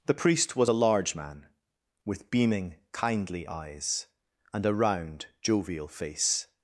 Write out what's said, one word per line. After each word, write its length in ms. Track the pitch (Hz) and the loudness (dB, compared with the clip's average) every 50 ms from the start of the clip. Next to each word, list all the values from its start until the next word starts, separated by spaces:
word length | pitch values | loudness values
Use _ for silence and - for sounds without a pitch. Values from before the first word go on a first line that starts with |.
| _ | _
The 80 | - 143 | 0 0
priest 400 | - - 170 170 139 - - - | 4 4 2 4 4 2 0 2
was 160 | 123 123 117 | 2 4 4
a 100 | 113 117 | 6 4
large 380 | 117 113 107 101 90 - - | 6 6 4 4 2 -2 -6
man 320 | 82 73 73 73 73 73 _ _ _ _ _ _ _ _ _ _ _ _ | -6 -10 -12 -14 -16 -20 _ _ _ _ _ _ _ _ _ _ _ _
with 240 | 104 98 - - _ | -6 -6 -6 -4 _
beaming, 460 | - 123 120 113 107 98 92 90 82 _ _ _ - | 2 4 4 4 2 0 -4 -8 -10 _ _ _ -6
kindly 540 | - - 117 113 107 98 87 90 87 80 | -4 -2 0 0 -2 -2 -4 -6 -8 -8
eyes, 600 | - 85 80 78 76 73 73 - - - - - _ _ _ _ _ _ _ _ _ - | -8 -10 -10 -10 -10 -10 -8 -6 -6 -6 -6 -8 _ _ _ _ _ _ _ _ _ -6
and 120 | 107 101 | 0 0
a 100 | 107 104 | 0 2
round 520 | 104 113 107 98 87 82 80 78 73 - - _ _ | 2 2 2 2 0 -4 -8 -10 -14 -16 -18 _ _
jovial 460 | - - 110 104 90 95 87 78 76 | 0 2 2 2 2 -2 -6 -8 -8
face. 600 | 76 - - 85 76 76 - - - - - - _ _ _ | -10 -8 -8 -8 -8 -4 -4 -2 -2 -2 -4 -6 _ _ _